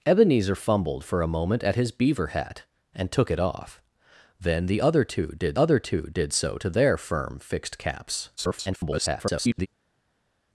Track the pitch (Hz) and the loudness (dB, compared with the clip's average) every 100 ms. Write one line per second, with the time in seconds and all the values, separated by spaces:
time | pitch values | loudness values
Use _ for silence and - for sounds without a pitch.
0 | - 190 214 127 95 95 - 104 76 69 | 4 6 8 6 4 0 2 2 2 -4
1 | - 90 82 80 85 117 - 110 120 - | -2 0 0 0 0 0 0 0 -2 2
2 | 131 147 78 80 - - - _ _ - | 0 2 -2 -4 -6 -12 -20 _ _ -6
3 | 92 - 123 80 90 - - - _ _ | -2 0 2 2 0 -2 -12 -20 _ _
4 | _ - _ _ 87 80 90 101 143 160 | _ -20 _ _ -2 0 0 2 4 4
5 | 117 - 78 76 82 73 160 135 - - | 0 -2 -4 -2 -2 2 2 2 2 -4
6 | 71 90 73 - 82 50 95 90 139 82 | -2 -4 -2 -2 -4 -4 -2 2 2 0
7 | - 80 - 62 - - - - - - | -2 -4 -4 -10 -8 -6 -6 -6 -6 -6
8 | - - - - 92 - 98 95 78 71 | -8 -10 -8 -6 -6 -4 -6 -4 -4 -2
9 | - 69 - - - - 95 _ _ _ | -2 -2 -2 -2 -2 -2 -6 _ _ _
10 | _ _ _ _ _ | _ _ _ _ _